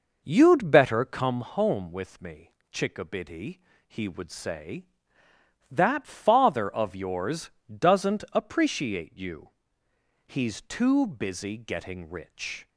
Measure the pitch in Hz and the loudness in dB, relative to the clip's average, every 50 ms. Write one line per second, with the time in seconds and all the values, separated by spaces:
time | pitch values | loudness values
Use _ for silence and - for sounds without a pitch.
0 | _ _ _ _ _ - 156 226 311 349 359 277 220 151 131 147 131 - 113 113 | _ _ _ _ _ 0 6 8 8 8 8 6 4 6 6 6 6 6 2 -2
1 | 127 - - - 131 131 123 123 117 - - - 214 214 156 101 92 85 85 95 | -2 -2 -4 -2 -2 -2 -2 -4 -8 -6 -2 -2 0 0 0 -2 -4 -8 -8 -8
2 | 92 - - _ 90 - - 78 82 _ _ _ _ _ - - - - _ - | -8 -8 -12 _ -14 -14 -14 -16 -20 _ _ _ _ _ -6 -6 -6 -6 _ -10
3 | 95 80 - 95 85 - 82 80 98 143 185 _ _ _ _ _ _ _ - - | -10 -8 -8 -8 -8 -8 -10 -10 -10 -12 -12 _ _ _ _ _ _ _ -8 -8
4 | 110 98 78 - 90 - - - - 101 85 78 76 82 110 175 - _ _ _ | -8 -6 -8 -10 -12 -12 -14 -10 -8 -8 -8 -8 -10 -12 -12 -14 -14 _ _ _
5 | _ _ _ _ _ _ _ _ _ _ _ _ _ _ 127 127 180 220 277 302 | _ _ _ _ _ _ _ _ _ _ _ _ _ _ 2 2 2 2 2 -4
6 | - - - - - 214 220 269 269 233 143 120 104 98 - 113 110 98 95 95 | -8 -12 -20 0 4 6 6 8 6 4 4 2 -4 -2 0 -2 -2 -2 -2 -8
7 | 95 92 92 90 90 110 156 165 - - _ _ _ - 107 104 - 170 196 185 | -6 -4 -4 -4 -2 -4 -4 -6 -8 -16 _ _ _ -20 -6 2 4 4 4 4
8 | - 196 208 202 - - - 214 - _ - 330 320 285 - - 156 113 98 87 | 2 -2 -4 -4 -6 -2 -4 -4 -4 _ 0 0 0 0 0 -4 -4 -4 -4 -6
9 | 80 - _ 90 95 90 82 73 71 - _ _ _ _ _ _ _ _ _ _ | -6 -10 _ -10 -10 -8 -8 -10 -14 -20 _ _ _ _ _ _ _ _ _ _
10 | _ _ _ _ _ _ - 139 123 113 101 - - _ - - 240 254 269 285 | _ _ _ _ _ _ -4 -4 -4 -4 -4 -8 -12 _ -4 0 2 2 4 2
11 | 277 208 139 107 113 95 92 - 101 101 107 113 113 - 107 85 - - 92 92 | 2 0 -4 -6 -6 -6 -6 -6 -8 -8 -8 -10 -8 -6 -6 -6 -6 -8 -10 -10
12 | 85 78 87 85 76 _ _ - - - - - - _ _ | -10 -10 -10 -12 -12 _ _ -12 -10 -10 -10 -12 -16 _ _